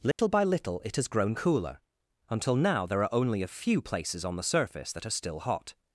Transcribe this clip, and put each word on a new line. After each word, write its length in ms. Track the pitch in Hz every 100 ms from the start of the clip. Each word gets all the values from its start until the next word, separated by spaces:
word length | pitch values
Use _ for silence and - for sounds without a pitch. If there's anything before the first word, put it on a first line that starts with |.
Little 260 | 127 - 220
by 140 | 208
little 380 | 196 180 - 90
it 120 | -
has 120 | - 127
grown 280 | 110 101
cooler, 480 | 113 175 143 78 - _ _ _ _ _
until 240 | 113 131
now 320 | 127 196 139 92
there 160 | 98
are 100 | 104
only 300 | 120 127 104
a 60 | 92
few 340 | - - 202
places 420 | - 92 80 87
on 120 | 90 87
the 80 |
surface 480 | - 165 123 73 65
that 160 | 82 110
are 100 | -
still 240 | 90 76
hot. 360 | 123 101 - - _